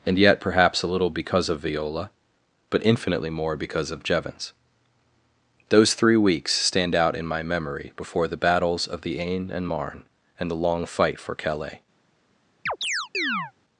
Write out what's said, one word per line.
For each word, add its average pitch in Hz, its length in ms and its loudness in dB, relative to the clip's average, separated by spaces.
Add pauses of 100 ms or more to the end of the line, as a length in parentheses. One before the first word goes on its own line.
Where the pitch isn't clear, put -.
And 92 120 2
yet 101 240 6
perhaps 90 420 4
a 90 40 -2
little 90 240 0
because 82 360 -2
of 80 140 -4
Viola, 78 480 -4 (600)
but - 160 0
infinitely 90 440 2
more 80 260 -2
because 76 360 -4
of 73 120 -8
Jevons - 500 -4 (1160)
those 107 240 8
three 113 240 4
weeks 95 360 2
stand 87 400 0
out 85 220 2
in 82 100 -6
my 80 160 -4
memory 78 540 -6
before - 320 -2
the 80 80 -6
battles 87 520 2
of - 160 -10
the 82 160 -4
Aisne 92 320 -4
and 87 180 -4
Marne 78 340 -6 (380)
and 87 100 -4
the 82 60 -2
long 85 320 0
fight 82 320 0
for - 160 -8
Calais. 76 460 -6 (2000)